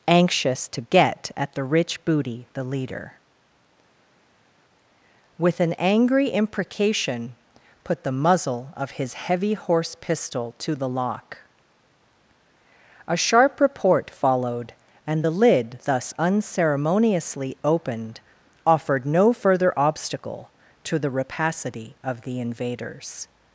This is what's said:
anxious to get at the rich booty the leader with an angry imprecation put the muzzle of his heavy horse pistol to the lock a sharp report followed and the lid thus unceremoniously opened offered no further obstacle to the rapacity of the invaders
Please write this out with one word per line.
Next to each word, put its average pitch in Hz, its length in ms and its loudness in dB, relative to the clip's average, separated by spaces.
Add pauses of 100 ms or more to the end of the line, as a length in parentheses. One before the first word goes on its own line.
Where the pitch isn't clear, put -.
anxious 175 600 4
to - 120 -8
get 147 560 2
at 135 160 -6
the 139 100 -6
rich 160 420 -2
booty 123 480 -2
the 135 100 -8
leader 127 500 -8 (2250)
with 170 220 2
an 165 180 2
angry 247 500 2
imprecation 190 1040 -2 (500)
put - 180 -4
the 135 80 -2
muzzle 135 640 2
of 135 160 -6
his 131 220 -6
heavy 180 400 -2
horse 165 460 -2
pistol 123 600 -6
to 160 160 -4
the 135 140 -4
lock 127 480 -6 (1700)
a 170 80 -2
sharp 240 460 4
report 190 500 2
followed 123 640 0 (340)
and 156 160 0
the 160 100 2
lid 160 540 2
thus 131 320 -2
unceremoniously 165 1500 0
opened 120 560 -2 (440)
offered 147 400 2
no 180 300 4
further 185 480 2
obstacle 120 720 -4 (320)
to 160 160 -4
the 139 100 -2
rapacity 131 920 -4
of 123 200 -6
the 127 180 -6
invaders 120 880 -8 (240)